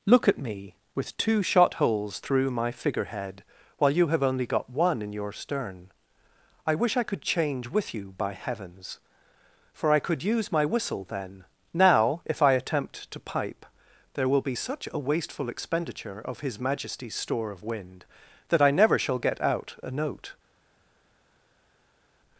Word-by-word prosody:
Look 240 +2 +7
at 200 - +5
me, 100 -6 -7 0.2
with - - -4
two 220 -2 +2
shot 180 0 +6
holes 105 - 0
through 135 -1 +1
my 120 -1 -1
figurehead, 100 -4 -4 0.3
while 140 -2 +5
you 175 +3 +4
have 160 -2 +1
only 130 -2 +1
got - - -1
one 160 0 +1
in 105 0 -6
your 105 0 -5
stern. 100 -7 -6 0.8
I 155 - +3
wish 240 +10 +1
I 245 - +4
could 200 -3 -5
change 140 -8 0
with 210 +5 -1
you, 100 -4 -8
by 100 -1 -2
heavens! 95 -4 -8 0.8
for 155 - +1
I 150 - +7
could 165 +3 -2
use 220 +2 0
my 155 -2 +3
whistle 150 - -2
then. 95 -1 -8 0.3
Now, 165 -5 +6
if 160 0 -3
I 140 -2 +8
attempt 130 - -2
to - - -9
pipe, - - -5 0.5
there 130 - 0
will 140 0 +4
be 130 -2 -3
such 265 - -4
a - - -3
wasteful 145 -1 -2
expenditure 120 -8 -5
of 125 +4 -8
his 130 -7 -4
Majesty's 130 -2 -4
store 110 -2 -2
of 100 0 -14
wind 95 -5 -7 0.5
that 165 -3 +4
I 140 -1 +8
never 215 +9 +6
shall 130 -3 0
get - - 0
out - - -1
a - - -6
note. 150 +1 -4
130 Hz, 165 wpm, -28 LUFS, 105-160 Hz, 0.8 s, I